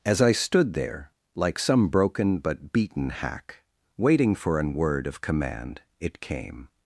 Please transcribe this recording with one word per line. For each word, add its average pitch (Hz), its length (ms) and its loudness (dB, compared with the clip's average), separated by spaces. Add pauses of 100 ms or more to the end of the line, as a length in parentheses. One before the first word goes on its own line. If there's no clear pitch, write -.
As 104 160 2
I 120 120 6
stood 131 420 2
there, 69 380 -8 (240)
like 87 240 -2
some 127 280 4
broken 95 520 2
but 73 340 -6
beaten 71 380 0
hack, - 500 -10 (360)
waiting 123 360 4
for 82 260 0
an 76 140 -2
word 71 320 -2
of 69 160 -8
command, 64 600 -6 (180)
it 85 200 -8
came. - 500 -12 (160)